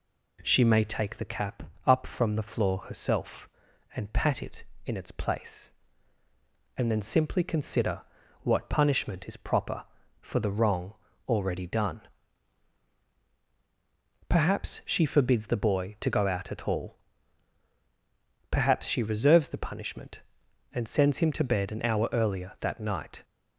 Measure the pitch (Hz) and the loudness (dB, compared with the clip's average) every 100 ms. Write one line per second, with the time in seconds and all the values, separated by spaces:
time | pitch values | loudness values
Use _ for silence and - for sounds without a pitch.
0 | _ _ _ _ - - 117 110 107 - | _ _ _ _ 0 4 6 4 2 -2
1 | 104 - 110 - 98 - - - - 127 | -4 -6 -8 -4 -6 -6 -16 -2 2 4
2 | - - 110 107 107 - 101 95 - 101 | 2 0 0 2 -4 2 2 2 -4 -6
3 | - 104 - - - _ _ _ _ - | 0 0 -2 -14 -18 _ _ _ _ -8
4 | 101 - 156 - - - - - - 104 | 0 2 2 0 -8 -10 -16 -10 -6 -6
5 | - - - - - - - _ _ _ | -6 -4 -2 -2 -6 -14 -14 _ _ _
6 | _ _ _ _ _ _ _ - 117 110 | _ _ _ _ _ _ _ -2 2 2
7 | - 165 156 - 180 160 - - 104 90 | 2 0 2 -2 0 -2 2 2 0 -2
8 | - _ _ _ 120 107 - - 147 135 | -10 _ _ _ 0 0 2 2 4 2
9 | - 95 - - - 107 - - - _ | -2 -8 -8 -10 0 0 0 -8 -10 _
10 | _ _ - 123 104 101 110 90 90 - | _ _ -4 -2 0 2 2 2 -4 -14
11 | _ _ - 110 95 90 90 110 101 - | _ _ -2 0 0 -4 -2 -2 -2 -4
12 | - _ _ _ _ _ _ _ _ _ | -16 _ _ _ _ _ _ _ _ _
13 | _ _ _ _ _ _ _ _ _ _ | _ _ _ _ _ _ _ _ _ _
14 | _ _ _ 165 156 196 - - - - | _ _ _ 2 4 0 -2 -6 -4 0
15 | 151 151 127 120 - 113 110 95 92 107 | 4 4 4 0 0 0 2 0 -4 -4
16 | - 110 98 92 - 101 - 85 90 _ | -2 2 0 0 -4 -6 -2 -2 -4 _
17 | _ _ _ _ _ _ _ _ _ _ | _ _ _ _ _ _ _ _ _ _
18 | _ _ _ _ _ 139 127 - - - | _ _ _ _ _ 0 2 0 0 -2
19 | 110 107 135 165 147 - - 104 - - | -2 2 6 6 4 -6 -6 -6 -8 -10
20 | - - - _ _ _ _ 127 113 - | -14 -16 -20 _ _ _ _ -6 -2 2
21 | 143 135 160 - 131 107 98 110 117 110 | 4 4 0 0 0 0 0 -2 0 0
22 | 110 123 110 95 90 - 98 - 107 90 | 0 2 0 0 -8 -4 -4 -2 -4 -4
23 | - - - _ _ | -6 -16 -18 _ _